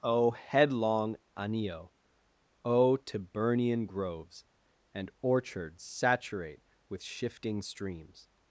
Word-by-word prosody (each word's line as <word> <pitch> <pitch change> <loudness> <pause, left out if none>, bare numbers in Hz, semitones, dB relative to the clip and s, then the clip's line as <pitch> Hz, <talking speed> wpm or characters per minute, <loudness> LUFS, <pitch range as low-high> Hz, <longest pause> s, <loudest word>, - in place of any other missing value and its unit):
O 120 0 +5
headlong 115 -5 +3 0.2
Anio! 100 -4 -4 0.7
O 125 +2 +6
Tiburnian 115 +1 0
groves, 90 -4 -7 0.5
And 95 -1 -7
orchards 110 -10 -1
saturate 105 -11 0 0.3
with - - -9
shifting 110 -3 -5
streams! 90 -5 -10
110 Hz, 85 wpm, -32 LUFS, 95-120 Hz, 0.7 s, O